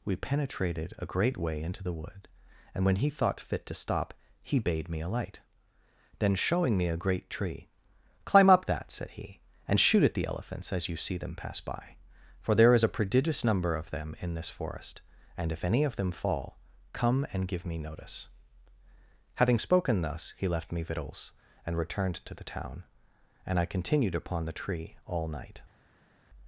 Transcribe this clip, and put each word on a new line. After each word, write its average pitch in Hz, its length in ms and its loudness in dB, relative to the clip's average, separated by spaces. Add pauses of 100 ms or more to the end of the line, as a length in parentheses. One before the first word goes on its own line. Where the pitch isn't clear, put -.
We 98 120 0
penetrated 90 800 -2
a - 80 -6
great 101 320 0
way 80 240 -2
into 87 220 -6
the 90 100 -4
wood, 80 340 -10 (460)
and 95 120 0
when 98 120 4
he 139 120 0
thought - 300 -2
fit - 280 -6
to - 60 -8
stop, 82 400 -2 (280)
he - 160 -2
bade 85 320 -2
me 82 100 -4
alight; 95 420 -6 (760)
then 101 160 2
showing 147 420 2
me 90 120 2
a 82 160 -2
great 92 260 0
tree, - 380 -6 (580)
"Climb 196 240 8
up 185 160 8
that," - 240 -2
said - 220 -6
he, - 300 -14 (260)
"and 101 120 4
shoot - 220 6
at 143 140 4
the 85 100 0
elephants - 480 -6
as 90 160 -2
you 82 80 -4
see 90 220 0
them 87 160 -6
pass - 260 -6
by, - 360 -10 (440)
for 107 140 2
there 113 180 8
is 113 100 6
a 110 140 2
prodigious 127 480 2
number 90 320 2
of 80 140 -8
them 78 300 -6
in 85 160 -2
this 82 140 -4
forest, - 520 -8 (340)
and 82 160 -2
if 80 140 -4
any 117 180 2
of 139 140 -2
them 92 140 0
fall, - 460 -4 (360)
come 131 400 0
and 92 160 -2
give 85 160 -4
me 82 120 -4
notice." - 520 -10 (1080)
Having 120 240 4
spoken 147 400 2
thus, 78 380 -4
he 95 100 -2
left 82 240 -2
me 85 100 -2
victuals, 78 520 -6 (320)
and 85 100 -2
returned 90 400 -2
to - 180 -12
the - 100 -14
town, 73 420 -10 (600)
and 90 140 2
I 87 60 2
continued 95 500 0
upon 82 300 -2
the 80 120 -6
tree 82 380 -6 (100)
all 82 220 -4
night. 73 320 -10 (880)